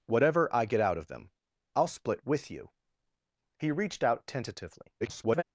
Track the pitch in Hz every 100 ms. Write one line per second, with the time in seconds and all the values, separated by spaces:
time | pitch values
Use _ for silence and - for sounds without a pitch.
0 | - 117 147 165 160 120 110 110 101 82
1 | 82 60 - _ _ _ _ 131 175 -
2 | - 104 127 143 - 71 - _ _ _
3 | _ _ _ _ _ _ 156 147 202 -
4 | 127 120 - 135 110 - 87 - - _
5 | - - 110 247 -